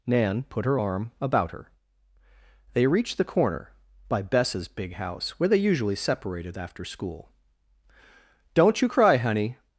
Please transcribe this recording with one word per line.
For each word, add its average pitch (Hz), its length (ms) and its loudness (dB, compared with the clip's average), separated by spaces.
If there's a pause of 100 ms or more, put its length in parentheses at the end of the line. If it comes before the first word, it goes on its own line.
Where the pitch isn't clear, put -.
Nan 117 380 0
put - 220 -6
her 135 140 0
arm 104 440 -2
about 123 320 0
her. - 200 -16 (1040)
They 123 120 4
reached 190 320 0
the - 60 2
corner - 480 -2 (360)
by 104 140 0
Bess's 98 460 0
big 90 260 -10
house 90 360 -8 (100)
where 175 80 2
they 208 80 4
usually 151 400 0
separated 90 640 -6
after 90 260 -10
school. - 480 -10 (1200)
"Don't 196 280 6
you 254 60 2
cry, 208 300 6
honey!" 113 400 0 (220)